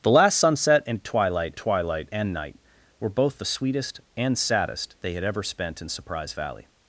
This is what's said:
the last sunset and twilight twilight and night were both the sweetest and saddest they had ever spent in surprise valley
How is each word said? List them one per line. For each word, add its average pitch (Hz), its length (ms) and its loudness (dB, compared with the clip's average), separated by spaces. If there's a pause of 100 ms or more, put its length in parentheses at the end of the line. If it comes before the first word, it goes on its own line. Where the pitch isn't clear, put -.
the 110 60 4
last 147 300 6
sunset 151 480 4
and 117 160 -4
twilight 87 520 0
twilight 85 580 -2
and 107 200 -2
night 76 220 -8 (460)
were 113 80 -4
both 131 300 0
the - 60 -8
sweetest 131 540 -4 (180)
and 123 220 0
saddest - 600 -2
they 90 140 -4
had 90 100 -4
ever 101 180 -2
spent 85 380 -6
in 82 80 -10
surprise - 440 -8
valley 67 360 -10 (200)